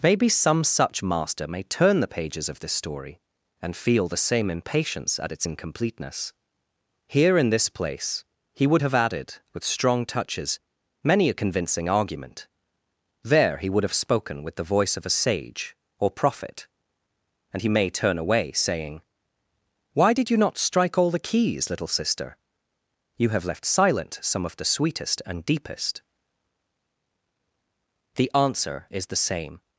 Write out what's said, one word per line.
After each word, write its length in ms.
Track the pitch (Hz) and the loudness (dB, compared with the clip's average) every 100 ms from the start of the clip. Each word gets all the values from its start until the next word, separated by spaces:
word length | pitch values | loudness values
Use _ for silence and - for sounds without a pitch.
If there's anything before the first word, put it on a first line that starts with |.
Maybe 260 | 160 202 240 | 4 4 4
some 340 | - 165 160 | 4 4 4
such 400 | 156 - 139 - | 2 2 0 0
master 440 | 95 85 76 - 78 | -2 -2 -2 -6 -6
may 160 | 90 | -6
turn 360 | - - 180 196 | -8 2 4 4
the 80 | 110 | 0
pages 420 | - 80 78 76 | -4 -6 -6 -8
of 100 | 73 | -8
this 140 | 82 | -6
story, 460 | - - 71 67 - _ _ _ _ | -6 -6 -8 -10 -16 _ _ _ _
and 140 | 87 | -8
feel 320 | 87 - 117 87 | -2 2 2 2
the 100 | 85 | -2
same 320 | - 120 101 | 0 0 0
impatience 720 | 85 - 151 160 - - - | -4 -2 -2 -2 -6 -6 -4
at 120 | 82 | -6
its 140 | 80 | -6
incompleteness. 920 | 82 76 82 - 117 - 67 - - _ _ _ _ _ _ _ _ | -6 -6 -10 -4 -4 -4 -12 -10 -12 _ _ _ _ _ _ _ _
Here 300 | 143 170 180 | 4 6 6
in 120 | 123 | 4
this 200 | 110 - | 2 0
place 540 | - 82 67 - - - _ _ | -2 -4 -4 -8 -8 -12 _ _
he 140 | - 139 | 0 4
would 160 | 160 | 4
have 140 | 139 | 4
added, 400 | 127 117 85 65 - _ | 2 2 -2 -8 -16 _
with 100 | - | -10
strong 420 | - - 127 123 | -6 0 2 2
touches, 540 | 117 123 - - 71 - _ _ _ _ | 0 -4 -4 -6 -6 -8 _ _ _ _
many 260 | 139 196 160 | 2 4 4
a 60 | |
convincing 540 | 101 104 90 82 - 85 | 2 0 0 -2 -2 0
argument. 580 | 101 101 73 64 - - _ _ _ _ _ _ _ | 0 0 -6 -12 -16 -20 _ _ _ _ _ _ _
There 360 | 113 156 107 76 | 2 4 4 0
he 100 | 98 | 0
would 140 | 98 | 0
have 100 | 98 | 0
spoken 500 | - - 113 - 71 | -2 0 0 0 -8
with 120 | 76 | -8
the 80 | - | -8
voice 340 | 82 101 98 - | 0 2 2 -2
of 80 | |
a 100 | - | -2
sage 600 | - - 92 62 - - _ _ _ | 0 0 0 -4 -10 -12 _ _ _
or 120 | 101 | -2
prophet, 560 | - 143 - - - - _ _ _ _ _ _ _ _ | 2 0 0 -14 -14 -20 _ _ _ _ _ _ _ _
and 100 | 95 | -2
he 80 | 107 | 2
may 200 | 107 95 | 2 2
turn 300 | - 107 82 | 2 0 2
away, 320 | 82 113 76 | 2 2 0
saying: 500 | - - 85 76 78 _ _ _ _ _ _ _ _ _ | -4 -2 -2 -6 -12 _ _ _ _ _ _ _ _ _
"Why 200 | 139 190 | 2 4
did 160 | 247 240 | 4 2
you 80 | 226 | 2
not 220 | 202 - | 2 0
strike 400 | - 180 180 185 | 0 2 2 2
all 120 | 175 | 2
the 160 | 170 - | 0 0
keys, 440 | 226 220 71 - | 2 2 -2 -4
little 160 | 85 82 | -4 -4
sister? 500 | - 78 - 64 - _ _ _ _ _ _ _ - | -4 -2 -4 -6 -12 _ _ _ _ _ _ _ -2
You 120 | 117 | 0
have 160 | 107 | 0
left 200 | 87 82 | -2 -6
silent 540 | - - 196 113 - - | -2 2 2 2 -6 -8
some 240 | - 98 | -4 -4
of 120 | 87 - | -4 -4
the 80 | |
sweetest 560 | 87 - 156 - - - | -4 0 -2 -2 -6 -6
and 200 | - 87 | -6 -6
deepest." 560 | 85 156 - - - - _ _ _ _ _ _ _ _ _ _ _ _ _ _ _ _ _ _ _ _ _ - | -2 -2 -4 -8 -8 -8 _ _ _ _ _ _ _ _ _ _ _ _ _ _ _ _ _ _ _ _ _ 0
The 140 | 127 | 2
answer 520 | 139 139 117 - 71 - | 4 2 0 -4 -6 -6
is 160 | 98 95 | -8 -4
the 160 | 92 | -4
same 380 | - 90 76 80 _ | -2 -4 -6 -12 _